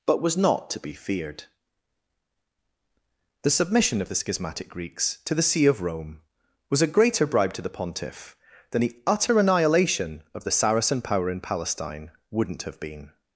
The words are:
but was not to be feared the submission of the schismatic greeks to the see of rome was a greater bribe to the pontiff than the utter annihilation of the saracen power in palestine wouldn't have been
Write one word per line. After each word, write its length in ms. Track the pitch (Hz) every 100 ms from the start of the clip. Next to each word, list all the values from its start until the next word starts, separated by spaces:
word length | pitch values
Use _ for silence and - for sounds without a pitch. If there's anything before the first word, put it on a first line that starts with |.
but 160 | - -
was 160 | 165 165
not 320 | 180 101 -
to 80 | -
be 140 | 76
feared 520 | - - 95 78 73 - _ _ _ _ _ _ _ _ _ _ _ _ _ _ _ _ _ _ _
the 60 | -
submission 520 | - 175 226 - 107
of 80 | 92
the 60 |
schismatic 540 | 92 - 92 87 - -
greeks 500 | 90 85 - - -
to 100 | -
the 80 | 156
see 240 | 156 175 143
of 140 | 117
rome 400 | 87 82 78 78 _ _ _ _ _
was 140 | 143
a 40 | 156
greater 400 | 160 240 - 147
bribe 260 | 117 95
to 80 | -
the 80 | 87
pontiff 640 | - 90 - 73 - - _ _ - _
than 120 | 120
the 160 | 120 - -
utter 320 | 208 - 226
annihilation 840 | 196 180 156 165 185 - 82 78 _
of 100 | -
the 60 | -
saracen 500 | - 110 113 - 131
power 300 | - 101 90
in 100 | 90
palestine 720 | - 92 82 - 78 76 78 _ _
wouldn't 320 | 107 104 78
have 180 | 82 -
been 300 | 78 76 73 _ _